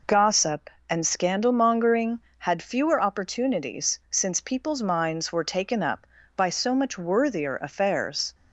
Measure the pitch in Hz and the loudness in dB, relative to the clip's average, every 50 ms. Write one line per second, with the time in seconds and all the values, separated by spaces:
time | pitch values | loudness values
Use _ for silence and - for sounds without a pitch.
0 | - - 208 202 208 220 208 - - 160 151 - _ - _ _ _ - 165 170 | 0 4 4 6 6 6 4 2 0 0 -2 -4 _ -18 _ _ _ -4 -2 -2
1 | 160 - - - 180 175 190 202 214 247 247 240 233 233 233 233 226 233 233 233 | 0 -2 -2 0 0 0 0 2 2 2 4 4 4 4 4 4 4 4 4 2
2 | 226 226 233 233 _ _ _ _ - 180 175 170 - - - 247 294 320 320 - | 2 -2 -4 -6 _ _ _ _ -2 -2 -2 -2 -2 -4 -2 0 2 2 2 2
3 | 196 202 196 214 190 - - 233 247 269 240 175 139 123 - - - - - - | 2 0 -2 -4 -6 -4 -2 -2 0 0 0 -2 -4 -6 -8 -4 -4 -4 -4 -4
4 | _ _ - - - 190 170 - _ - 262 254 - 311 302 262 220 190 175 165 | _ _ 0 0 0 0 -2 -4 _ -4 -6 -4 -2 -4 -4 -2 -2 0 0 0
5 | 165 160 160 165 165 - - 170 160 - - 185 190 - 247 220 170 139 98 - | 0 0 -2 -4 -6 -4 -4 -4 -4 -2 -4 -4 -2 -2 -2 0 0 -2 -2 -4
6 | _ _ _ - - _ _ - 190 175 - - - 247 254 269 269 262 - 196 | _ _ _ -20 -20 _ _ -2 -2 0 0 -2 -2 0 0 0 0 -2 -4 -8
7 | 175 165 185 226 285 302 214 165 143 139 131 - - 143 - - 196 202 180 139 | -4 0 2 2 2 2 0 -2 -4 -4 -4 -6 -8 -10 -4 -2 0 0 0 0
8 | 104 92 147 - - - - _ _ _ | -2 -4 -4 -6 -8 -8 -10 _ _ _